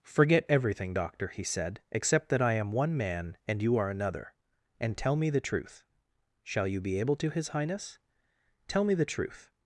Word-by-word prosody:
'Forget 160 +2 +5
everything, 100 -9 +2
doctor,' 90 -3 -3
he - - -9
said, - - -3
'except 155 +8 +2
that 135 -2 +3
I 120 -2 +4
am 105 -2 -1
one 145 +7 +1
man 85 -6 -4
and 105 -1 -1
you 120 +2 +4
are 100 -3 +1
another, 100 -1 -5 0.5
and 115 -4 -2
tell 135 +7 +1
me 155 +1 +2
the 140 -3 +2
truth. - - -5 0.6
Shall 95 - -1
you 95 0 -3
be 95 0 -2
able 145 +8 +2
to 160 -1 -1
his 155 0 -3
Highness? 155 +7 -4 0.7
Tell 195 0 +2
me 205 -1 +4
the 155 -4 +2
truth. - - -6
120 Hz, 195 wpm, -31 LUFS, 100-155 Hz, 0.7 s, Forget